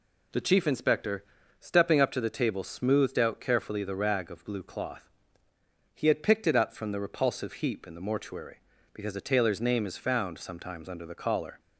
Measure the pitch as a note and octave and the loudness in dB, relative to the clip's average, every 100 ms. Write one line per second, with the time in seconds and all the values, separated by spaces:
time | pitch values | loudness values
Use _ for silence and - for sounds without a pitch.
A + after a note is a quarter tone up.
0 | _ _ _ C3 - F#3+ D#3 B2+ - A2+ | _ _ _ -6 2 4 4 0 2 2
1 | G#2+ G2+ _ _ _ _ - E3+ E3 D3+ | 0 -6 _ _ _ _ 2 4 6 4
2 | C#3 C3 A2+ - A#2+ F#2+ F#2 - B2+ C#3 | 4 2 -2 0 0 0 -8 -2 2 4
3 | C3+ - A#2 - - A#2+ - G#2 F#2+ F#2+ | 4 2 0 0 -2 -2 0 -4 -2 0
4 | G#2 G2 F2 E2+ - G2+ - - E2+ C#2+ | 0 0 -4 -12 -8 -8 -6 -8 -8 -10
5 | _ _ _ _ _ _ _ _ _ _ | _ _ _ _ _ _ _ _ _ _
6 | D#3 D3+ - G#3+ F3 B2+ A2 - G#2+ G2+ | 2 2 2 2 4 2 2 -2 -4 -4
7 | G2+ - C3 - G2+ - C#3+ G2+ - E2 | -6 0 -2 0 -8 -4 -4 -4 -10 -8
8 | G2 G#2+ - F2 D2+ C#2 _ _ _ - | -4 -4 -4 -10 -10 -16 _ _ _ -8
9 | G#2 F#2+ - C3 A2+ F#2+ A#2+ B2 G2+ - | -6 -6 0 2 2 2 0 0 -2 -4
10 | C3+ B2+ F#2+ D#2 - E2+ F#2 E2+ E2 F2 | -2 -2 -2 -8 -12 -10 -10 -10 -10 -10
11 | E2 E2+ A#2 G#2 D#2+ - _ | -10 -6 -2 -2 -4 -12 _